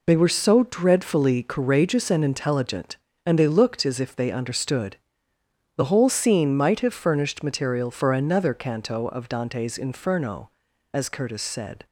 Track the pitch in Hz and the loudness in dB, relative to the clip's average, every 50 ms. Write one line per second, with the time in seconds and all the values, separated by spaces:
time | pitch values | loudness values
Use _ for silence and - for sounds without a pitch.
0 | _ - 170 160 175 170 - - - 208 208 247 247 - - - 175 185 180 185 | _ 4 4 4 4 2 2 0 4 4 4 4 4 2 -4 0 4 4 4 4
1 | 185 - - 151 139 135 127 123 117 - - 147 131 131 139 139 160 190 - 247 | 2 0 0 2 2 2 2 0 -2 -6 -6 -4 0 2 4 4 4 2 0 -2
2 | - - 190 156 151 139 135 - - 151 147 139 123 - 107 90 - _ - _ | 0 0 0 2 2 0 0 -2 -2 -2 -2 -2 -2 -4 -6 -8 -10 _ -18 _
3 | _ _ _ _ _ 175 165 156 156 147 151 185 247 240 - - - 139 127 120 | _ _ _ _ _ 0 4 4 4 4 6 4 4 4 2 -4 -4 -4 -2 -2
4 | 131 - - - 127 123 90 127 127 120 123 - - - 151 127 107 95 - _ | -6 -6 -4 -4 -4 -2 -2 -4 -6 -4 -6 -6 -2 -2 -2 -2 -2 -6 -10 _
5 | _ _ _ _ _ _ _ _ _ _ _ _ _ _ _ - 139 131 190 214 | _ _ _ _ _ _ _ _ _ _ _ _ _ _ _ -4 -2 2 4 4
6 | 247 262 - - - 240 208 175 151 143 139 139 139 160 220 - 247 247 - - | 4 4 2 0 2 4 4 4 4 2 2 2 2 2 0 0 -2 -4 -4 -2
7 | - 175 151 147 143 143 - - - 147 - - 143 127 123 123 123 123 - - | -2 0 0 0 -2 -4 -6 -6 -6 -6 -4 -4 -4 -2 -2 -2 -4 -6 -4 0
8 | 151 135 131 131 139 151 175 202 185 147 120 _ - 131 117 110 107 - 117 113 | 0 2 2 2 0 0 0 0 0 0 -4 _ -6 -6 -6 -6 -6 -6 -6 -6
9 | 117 - - 127 117 - 127 117 120 117 - 120 117 120 - - 131 135 123 - | -6 -6 -8 -10 -10 -8 -6 -6 -6 -6 -6 -6 -6 -6 -6 -6 -8 -8 -8 -6
10 | - 185 185 180 147 113 98 65 - _ _ _ _ _ _ _ _ _ - 139 | -4 -2 -2 -2 -2 -4 -6 -10 -12 _ _ _ _ _ _ _ _ _ -6 -6
11 | 127 - - - 135 113 113 104 - - - 131 110 - - - - _ | -4 -4 -6 -8 -8 -8 -8 -8 -8 -8 -8 -10 -10 -10 -12 -16 -18 _